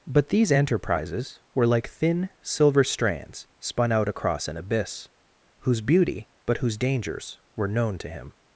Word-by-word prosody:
But 145 +1 +3
these 220 -3 +4
enterprises 140 -7 0
were 120 -2 +3
like 120 0 +2
thin 170 +3 0
silver 145 -2 +5
strands 110 - -2
spun 120 -1 0
out 110 -2 +2
across 105 - -2
an 75 +2 -7
abyss, 100 +5 -4 0.5
whose 125 -3 0
beauty 155 -3 +2 0.2
but 120 - +1
whose 115 -4 -2
dangers 130 -2 -3 0.2
were 105 -2 -1
known 110 -1 -1
to - - -9
him. - - -13
120 Hz, 155 wpm, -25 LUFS, 110-140 Hz, 0.5 s, silver